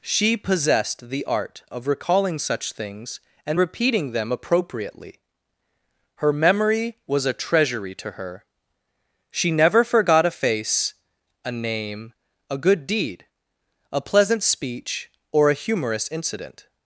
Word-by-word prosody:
She 215 +2 +2
possessed 170 - 0
the 135 +2 -4
art - - -4
of 125 +2 -10
recalling 175 +4 +1
such - - -3
things 105 +2 -9 0.3
and 155 +4 -1
repeating 185 - +1
them 115 0 -3
appropriately. 130 - -3 1.0
Her 150 0 +2
memory 215 +8 +2
was 140 -1 0
a 130 - +2
treasury 120 - 0
to 110 - -9
her. 90 0 -11 0.9
She 175 - +1
never 165 +9 +6
forgot 200 -9 +5
a 175 - +3
face, 110 -9 0 0.5
a 125 - -4
name, 110 -1 -6 0.4
a 135 - -4
good 175 0 +2
deed, 215 +2 -2 0.7
a - - -1
pleasant 205 +1 +3
speech 125 -9 -1 0.2
or 150 -1 +6
a 145 - +4
humorous 140 - -2
incident. 160 0 -7
150 Hz, 130 wpm, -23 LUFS, 120-190 Hz, 1.0 s, never